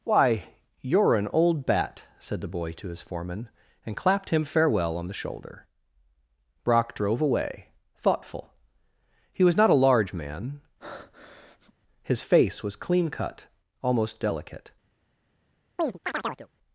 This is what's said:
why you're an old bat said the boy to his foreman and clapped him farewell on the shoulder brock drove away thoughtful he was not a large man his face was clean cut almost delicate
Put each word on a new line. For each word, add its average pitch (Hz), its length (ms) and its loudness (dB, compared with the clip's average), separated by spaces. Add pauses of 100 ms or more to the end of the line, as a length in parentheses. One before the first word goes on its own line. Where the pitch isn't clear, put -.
why 135 520 2 (240)
you're 156 340 4
an 104 140 2
old 165 360 2
bat - 420 0 (120)
said - 240 -6
the 90 60 -6
boy 85 240 -4
to 82 160 -10
his 85 160 -8
foreman 90 460 -6 (360)
and 110 100 -6
clapped - 360 0
him 156 140 0
farewell 104 520 0
on 87 100 -6
the 98 60 -8
shoulder - 540 -10 (960)
brock 117 320 2
drove 107 260 0
away 127 520 -2 (240)
thoughtful - 560 -4 (800)
he - 100 0
was 175 140 4
not 214 120 6
a 135 160 6
large 120 280 4
man 87 480 -8 (1400)
his - 200 -2
face 135 400 2
was 101 120 -4
clean 175 360 -2
cut - 380 -8 (340)
almost 120 360 0
delicate - 520 -6 (2000)